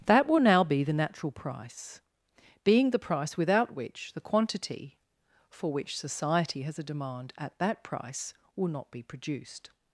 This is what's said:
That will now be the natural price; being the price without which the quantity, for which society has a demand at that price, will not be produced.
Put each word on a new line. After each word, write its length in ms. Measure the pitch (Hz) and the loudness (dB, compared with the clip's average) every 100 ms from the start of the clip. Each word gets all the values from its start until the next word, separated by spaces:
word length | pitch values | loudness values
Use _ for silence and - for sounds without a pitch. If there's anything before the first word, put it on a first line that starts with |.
| - | 6
That 180 | 226 294 | 4 6
will 120 | 320 | 6
now 260 | 240 185 | 8 6
be 200 | 170 143 | 4 2
the 100 | 143 | 2
natural 380 | 151 151 - 156 | 0 0 -2 -8
price; 680 | - 143 127 113 - - - _ _ _ _ _ _ | -6 -10 -10 -12 -16 -18 -18 _ _ _ _ _ _
being 280 | 202 226 262 | 6 6 6
the 140 | 247 - | 0 0
price 300 | 156 151 - | -2 -2 -2
without 400 | 165 208 233 143 | 2 2 2 -6
which 380 | 113 - - | -10 -10 -14
the 80 | - | -14
quantity, 760 | - 214 220 190 - - 139 _ _ _ _ _ _ | 0 0 2 -4 -8 -10 -12 _ _ _ _ _ _
for 240 | - 170 | -6 -4
which 240 | 143 - - | -4 -6 -10
society 640 | 143 - 151 170 160 139 | -8 -4 2 2 0 -6
has 180 | 139 156 | -8 -8
a 40 | |
demand 500 | 147 147 135 127 127 - | -8 -8 -8 -8 -12 -10
at 220 | 143 _ | -12 _
that 240 | 185 220 | -2 -2
price, 500 | - - - 143 - - _ - | -8 -10 -10 -12 -12 -16 _ -6
will 140 | 180 | -4
not 220 | 147 - | -4 -10
be 100 | 127 | -16
produced. 680 | 120 139 - 135 123 - - _ _ | -14 -12 -8 -8 -10 -20 -20 _ _